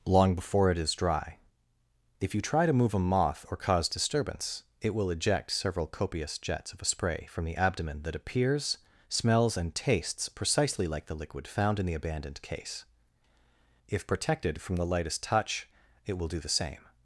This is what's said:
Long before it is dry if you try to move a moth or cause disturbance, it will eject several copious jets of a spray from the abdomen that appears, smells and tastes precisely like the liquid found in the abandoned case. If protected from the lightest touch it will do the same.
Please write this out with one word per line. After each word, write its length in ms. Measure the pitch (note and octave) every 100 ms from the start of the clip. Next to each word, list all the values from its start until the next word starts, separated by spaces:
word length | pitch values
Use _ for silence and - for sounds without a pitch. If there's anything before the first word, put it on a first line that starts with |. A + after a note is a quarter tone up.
Long 280 | - F#2 F#2+
before 380 | F2 - G2+ F#2+
it 80 | E2+
is 140 | D#2+
dry 440 | - F2 D2+ - - _ _ _ _ _ _ _ _
if 140 | F#2+
you 60 | G#2
try 240 | - D3+ E3+
to 60 |
move 200 | B2+ A#2+
a 60 | G#2
moth 480 | F2+ F#2+ D#2 - -
or 80 | -
cause 320 | - F2 E2
disturbance, 720 | - - D3+ A2+ - - - _ _
it 140 | A2
will 160 | G#2 F#2+
eject 420 | E2 G#2+ F#2 -
several 360 | - G2 F2+ D#2
copious 500 | - G2 E2 D2+ -
jets 340 | - E2 -
of 80 | -
a 60 |
spray 400 | - - F#2 D#2 -
from 140 | -
the 100 | E2
abdomen 480 | E2 F#2 - D#2+ D2
that 120 | D#2+
appears, 600 | D2+ - B2+ B2 D3 - - _ _ _
smells 480 | - A#2 A2+ A#2 G2
and 160 | E2+
tastes 560 | - - G2 - - -
precisely 560 | - G#2 - C#3+ -
like 220 | F2 D2+ -
the 80 |
liquid 320 | D#2 D#2 C#2 -
found 320 | - G#2 G2+
in 80 | F2+
the 80 |
abandoned 440 | D#2+ D#2+ D#2 C#2+ C#2
case. 420 | - - - - - _ _ _ _ _ _ _ _ _ _
If 160 | G2+
protected 560 | - F#2+ - D#3 F2 D2+
from 140 | -
the 100 | F2
lightest 380 | F2 F2+ D#2+ -
touch 440 | - A2 - - - _ _ _
it 100 | -
will 120 | F2+ E2
do 120 | E2+
the 100 | D#2
same. 320 | - D#2+ - - _